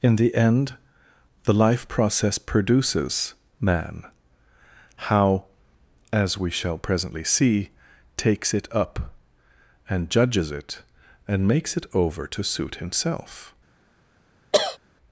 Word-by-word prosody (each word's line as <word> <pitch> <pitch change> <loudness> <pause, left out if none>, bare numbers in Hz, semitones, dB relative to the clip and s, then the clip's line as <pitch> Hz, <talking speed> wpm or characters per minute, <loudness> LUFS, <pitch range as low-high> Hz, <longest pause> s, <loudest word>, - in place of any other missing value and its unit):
In 120 -3 +5
the 115 +2 +3
end 125 +3 +3 0.7
the - - +3
life 110 +3 +3
process 105 -1 +2
produces 120 +5 +1 0.2
man, 85 -3 -1 0.9
how, 100 -2 +2 0.7
as 100 -3 +1
we 90 -3 -3
shall 85 -1 -3
presently 90 -2 -3
see, 105 - +3 0.5
takes 105 0 +1
it 105 -2 -2
up, - - -3 0.8
and 90 -3 -3
judges 115 -10 +2
it, 75 0 -10 0.4
and 100 -1 0
makes 155 - +1
it 175 - -3
over 85 -4 -1
to - - -6
suit - - -2
himself. 85 +1 -4
105 Hz, 105 wpm, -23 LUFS, 90-115 Hz, 0.9 s, In